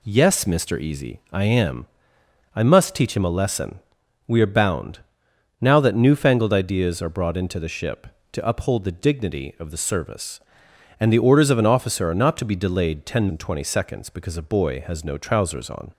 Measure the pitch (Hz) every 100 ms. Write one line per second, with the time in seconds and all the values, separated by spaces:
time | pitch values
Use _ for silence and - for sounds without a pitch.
0 | 110 104 175 - 104 85 - 76 78 71
1 | 64 - _ 95 104 120 90 60 - _
2 | _ _ _ _ _ - 117 185 - -
3 | 110 101 90 87 98 - 57 92 _ _
4 | _ _ - 117 107 107 101 71 - -
5 | _ _ _ _ _ _ 123 151 131 101
6 | 127 147 143 123 110 101 92 95 90 85
7 | 85 87 87 85 90 90 80 - 78 -
8 | - _ _ - 113 - - 120 98 87
9 | 147 139 98 73 67 - 80 76 - 95
10 | 78 - - - _ _ _ _ _ _
11 | 110 117 120 143 143 120 107 127 104 -
12 | 87 87 139 - 117 95 95 90 85 78
13 | - 117 101 80 - 78 71 104 92 -
14 | - 90 87 82 78 104 80 67 - 82
15 | 78 71 - 113 87 73 57 - 82